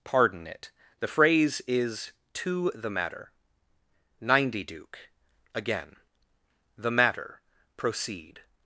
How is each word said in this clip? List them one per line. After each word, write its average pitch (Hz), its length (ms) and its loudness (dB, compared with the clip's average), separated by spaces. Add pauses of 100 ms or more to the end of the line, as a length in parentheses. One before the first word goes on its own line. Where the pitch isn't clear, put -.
Pardon 104 440 2
it; - 240 -16 (280)
The 113 80 -2
phrase 156 600 4
is 123 440 -2 (220)
to 180 400 -2
the 113 160 -6
matter. 90 420 -6 (880)
Ninety 120 440 2
Duke. - 340 -14 (560)
again. 98 420 -6 (800)
The 110 140 -4
matter; 120 520 2 (360)
proceed. 87 640 -6 (240)